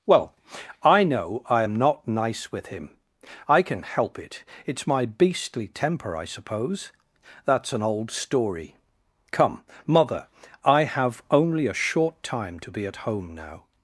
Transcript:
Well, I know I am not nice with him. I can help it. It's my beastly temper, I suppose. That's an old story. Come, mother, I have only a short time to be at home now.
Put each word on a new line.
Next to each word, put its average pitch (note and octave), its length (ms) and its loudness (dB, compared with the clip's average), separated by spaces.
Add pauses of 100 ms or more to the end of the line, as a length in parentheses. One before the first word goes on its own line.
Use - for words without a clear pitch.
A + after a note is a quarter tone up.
Well, C3+ 300 4 (480)
I F#3+ 200 8
know A2+ 440 0
I A#2 160 4
am G#2+ 140 0
not C#3 320 2
nice A2 440 -4
with G2 160 -10
him. D#2 280 -14 (520)
I D#3+ 140 6
can G#2+ 220 -6
help - 340 -2
it. - 260 -16 (220)
It's - 220 -6
my C3 180 2
beastly A#2 640 0
temper, C#3+ 480 -2
I E2 100 -6
suppose. A#2 680 -6 (540)
That's C3+ 280 0
an G#2+ 80 -2
old A2 280 -2
story. G2 680 -4 (560)
Come, - 320 2 (220)
mother, D3+ 420 2 (360)
I D3 200 4
have B2+ 460 -2
only D#3 380 2
a F#2+ 60 -2
short - 500 -2
time F#2 360 -6
to - 120 -16
be G#2 140 -6
at G2 120 -8 (100)
home F#2 280 -6
now. D#2 300 -16 (180)